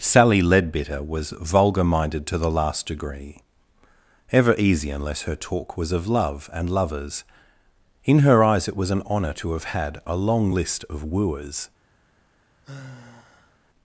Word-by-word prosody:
Sally 120 -6 +7
Leadbitter 80 -5 +1
was 80 0 -6
vulgar 95 +3 +3
minded 80 -3 0
to 85 +1 -3
the 85 0 0
last 80 -1 -2
degree; 75 -2 -10 0.9
ever 120 -3 +6
easy 90 -8 +2
unless 70 +1 -6
her - - -5
talk - - -8
was 80 0 -4
of 90 +1 -2
love 85 -11 -1
and 85 +1 -5
lovers; 75 -7 -3 0.8
in 145 +3 +6
her 130 -6 +7
eyes 105 -5 +3
it - - -6
was 95 -2 -3
an 100 -1 -1
honour 100 -6 -2
to 85 +2 -6
have 80 0 -7
had 75 +1 -5
a 85 - -3
long 105 +1 +1
list 90 -3 -2
of 75 0 -10
wooers. 75 -5 -4
85 Hz, 145 wpm, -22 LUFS, 75-100 Hz, 0.9 s, Sally